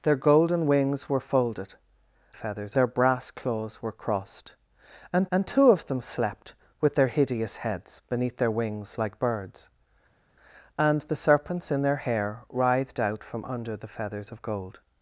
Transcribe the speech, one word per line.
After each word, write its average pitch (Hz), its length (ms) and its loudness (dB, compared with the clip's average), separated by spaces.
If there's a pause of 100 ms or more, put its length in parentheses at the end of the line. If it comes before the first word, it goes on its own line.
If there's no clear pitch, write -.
Their 151 120 4
golden 160 500 4
wings 139 440 0
were 139 100 0
folded 120 560 -2 (580)
feathers 104 420 -6
their 127 140 4
brass 127 420 2
claws 110 500 -6
were 113 120 -6
crossed, - 640 -6 (560)
and 185 180 0
and 190 180 0
two 269 220 6
of 190 160 4
them 127 160 -4
slept - 520 -4 (280)
with 147 140 2
their 135 120 4
hideous 120 500 0
heads - 520 -6
beneath 123 260 -2
their 117 160 0
wings 107 460 -4
like 107 200 -4
birds, 110 520 -4 (1040)
and 151 260 2
the - 140 -4
serpents 156 540 2
in 139 120 0
their 139 160 0
hair 113 540 -4
writhed 127 520 0
out 107 240 -2
from - 180 -8
under 117 320 -6
the 104 140 -12
feathers 104 420 -8
of 107 100 -16
gold. 95 380 -8 (240)